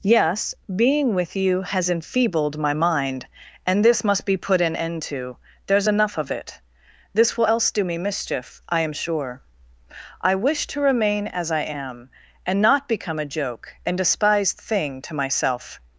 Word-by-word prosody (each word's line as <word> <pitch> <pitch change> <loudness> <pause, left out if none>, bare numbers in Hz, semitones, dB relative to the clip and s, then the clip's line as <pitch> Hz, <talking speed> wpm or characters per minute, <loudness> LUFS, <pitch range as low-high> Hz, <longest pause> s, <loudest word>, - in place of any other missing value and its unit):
Yes, 200 -3 +3 0.2
being 260 +3 +3
with 180 -1 -2
you 190 -1 +1
has 185 -1 -1
enfeebled 165 - 0
my 150 -1 +1
mind, 145 -5 0 0.4
and 195 +4 +3
this 235 -1 +5
must 200 -2 +1
be 195 - +2
put 190 0 +1
an 165 -2 +1
end 165 -1 -4
to, 125 -4 -6 0.3
there's 200 +2 +3
enough 210 -2 +2
of 155 - -3
it; - - -7 0.5
this 230 +2 +4
will 230 -2 +2
else 225 +1 +3
do 205 -2 0
me 170 -1 -3
mischief, 180 -8 -4
I 170 -1 +1
am 160 -1 -1
sure. 145 -5 -4 0.8
I 185 +2 +3
wish 275 +10 0
to 290 - -5
remain 215 -7 +2
as 175 -2 -4
I 160 -2 +1
am, 130 -5 -7 0.4
and 190 +2 +1
not 275 +6 +4
become 170 -8 -2
a - - -3
joke 140 -5 -6
and 180 - -1
despised 205 +1 +3
thing 150 -12 -3
to 165 - -10
myself." 135 -3 -1
180 Hz, 175 wpm, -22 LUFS, 155-210 Hz, 0.8 s, this